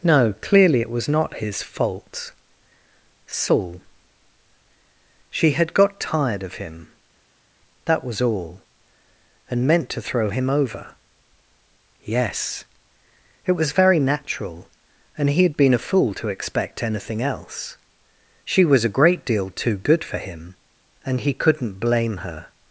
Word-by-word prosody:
No, 140 - +5
clearly 165 - +5
it 115 - -3
was 120 +2 -3
not 155 +2 0
his 105 -3 -4
fault; - - -5 0.9
saul 90 0 -1 1.5
she 160 -2 +3
had 165 +2 0
got 200 0 +4
tired 125 -11 -1
of 95 -1 -9
him, 80 0 -11 1.0
that 160 -3 +1
was 120 -3 -5
all, 95 -6 -2 0.9
and 125 +1 -1
meant 165 +3 +3
to - - -5
throw 110 -4 -1
him 130 +5 -2
over; 140 -4 -1 1.1
yes 115 -1 -2 0.8
it 185 - +3
was 160 -4 0
very 185 +2 +5
natural, 135 - -3 0.5
and 145 -1 +2
he 175 +6 +4
had 165 -5 +1
been 135 -3 +5
a - - +4
fool 125 - +1
to 110 - -6
expect 100 +3 -4
anything 110 0 -4
else. 140 0 -5 0.7
She 190 - +4
was 135 -8 +5
a 115 - +2
great 170 - +4
deal 100 -6 -1
too 105 +2 -2
good 155 - +3
for - - -6
him, 85 0 -11 0.5
and 130 -2 -2
he 140 -1 0
couldn't 130 -10 0
blame 115 -3 0
her. - - -11
125 Hz, 135 wpm, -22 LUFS, 105-155 Hz, 1.5 s, No